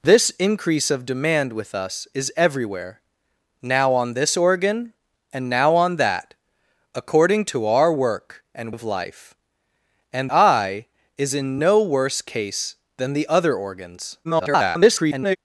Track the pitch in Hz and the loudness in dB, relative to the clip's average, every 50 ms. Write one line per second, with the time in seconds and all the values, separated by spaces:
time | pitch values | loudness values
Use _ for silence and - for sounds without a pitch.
0 | - 156 202 240 - - - - 180 202 214 196 - 175 160 147 - - 147 127 | 6 6 6 6 4 0 -2 -2 0 0 0 0 0 -2 0 0 0 -2 -2 -4
1 | 123 127 131 127 143 160 165 151 139 127 110 110 104 - - 98 95 95 - - | -2 -8 -6 -4 -2 0 0 0 0 -2 -6 -8 -8 -6 -6 -6 -6 -6 -10 -12
2 | - _ _ 135 135 - - - 170 175 135 135 120 104 98 90 90 90 104 _ | -14 _ _ -8 -8 -6 0 2 0 2 2 -2 -6 -6 -6 -10 -10 -12 -16 _
3 | _ _ _ _ _ _ _ _ _ _ _ _ - 123 131 135 135 135 127 123 | _ _ _ _ _ _ _ _ _ _ _ _ -4 -2 0 2 2 4 2 2
4 | 120 120 117 123 147 - - 185 175 180 185 180 190 202 214 233 240 226 _ _ | 0 -2 -2 -2 -2 0 0 2 2 2 2 2 0 -2 -2 -4 -8 -10 _ _
5 | _ _ _ _ _ _ - 135 127 123 123 123 139 156 165 170 175 180 175 151 | _ _ _ _ _ _ -10 -8 -4 -2 0 2 4 4 4 4 2 2 2 0
6 | 127 104 92 87 - _ - _ _ _ _ _ _ _ _ _ _ _ _ 127 | 0 0 0 -4 -8 _ -20 _ _ _ _ _ _ _ _ _ _ _ _ -12
7 | - - - 156 160 180 208 214 202 - - 127 110 107 113 131 156 170 160 139 | -8 2 4 4 4 4 2 0 -2 -2 -4 -2 0 2 2 4 4 4 2 2
8 | 131 117 104 92 _ _ - - _ _ _ 127 117 113 107 110 113 110 101 92 | 0 -2 -2 -4 _ _ -20 -20 _ _ _ -14 -12 -12 -12 -10 -8 -6 -6 -6
9 | 87 92 - - - - _ _ _ _ _ _ _ _ _ _ _ _ _ _ | -6 -8 -12 -20 -20 -20 _ _ _ _ _ _ _ _ _ _ _ _ _ _
10 | _ _ - 131 135 131 131 165 208 196 143 113 101 95 98 104 113 _ _ _ | _ _ -6 -6 -4 0 2 4 4 6 4 2 0 -2 -6 -8 -12 _ _ _
11 | _ _ _ - 143 135 135 143 135 135 131 135 151 180 208 214 220 185 139 135 | _ _ _ -4 -4 -2 -2 -4 -4 -4 -4 0 2 4 4 4 2 2 0 0
12 | 131 139 - - - - - 117 104 101 - - - - - _ _ _ _ - | 0 0 -4 -6 -8 -6 -6 -4 -4 -4 -6 -8 -10 -10 -12 _ _ _ _ -6
13 | 127 135 143 147 151 - 156 180 170 165 123 92 98 98 95 90 92 87 87 - | -6 -4 -2 -4 -2 2 0 2 2 2 -2 -2 -6 -10 -10 -12 -14 -16 -14 -16
14 | - - - _ _ 165 165 - - - 202 160 104 92 82 82 190 233 - - | -16 -16 -16 _ _ -2 -2 -2 0 2 2 2 2 2 2 4 4 4 4 2
15 | 165 156 147 135 135 196 190 _ | -2 -2 -2 -2 -2 -2 -2 _